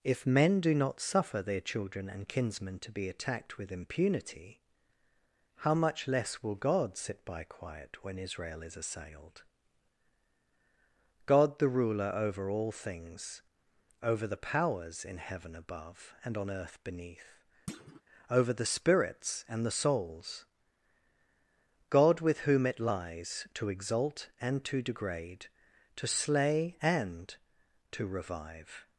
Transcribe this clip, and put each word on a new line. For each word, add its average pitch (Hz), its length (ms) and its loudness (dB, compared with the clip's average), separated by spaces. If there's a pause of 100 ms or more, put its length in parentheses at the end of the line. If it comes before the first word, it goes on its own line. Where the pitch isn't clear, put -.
If 131 220 0
men 156 360 6
do 165 120 4
not 139 260 2
suffer - 420 2
their 95 200 0
children 98 480 -4
and 98 180 -8
kinsmen 98 520 -2
to - 120 -12
be 101 160 -4
attacked - 500 -6
with 95 140 -8
impunity, 104 920 -2 (960)
how 156 180 4
much 160 320 2
less 131 340 0
will 104 140 -2
God 135 420 0
sit - 260 -8
by 82 200 -8
quiet 78 600 -14
when 95 140 -6
Israel 85 460 -6
is 82 120 -12
assailed 78 680 -12 (1800)
God 143 320 8
the 147 80 4
Ruler 110 480 2
over 98 340 0
all 110 220 0
things, 85 720 -10 (580)
over 113 240 0
the 101 160 -4
powers 101 640 -2
in 92 120 -8
heaven 85 380 -8
above 82 600 -12 (100)
and 117 100 -4
on 101 140 -2
earth 95 340 -8
beneath, 87 600 -12 (880)
over 123 220 4
the 117 140 -2
spirits - 840 0
and 113 160 -2
the 113 80 0
souls 87 720 -2 (1400)
God 160 300 8
with 160 200 2
whom 135 260 6
it 127 140 -2
lies 87 760 -4
to 107 120 -2
exalt 113 640 -2 (100)
and 135 240 -2
to 131 180 -2
degrade, 92 680 -6 (500)
to - 100 -6
slay 151 720 2
and 101 540 0 (560)
to - 140 -4
revive." 82 800 -8 (120)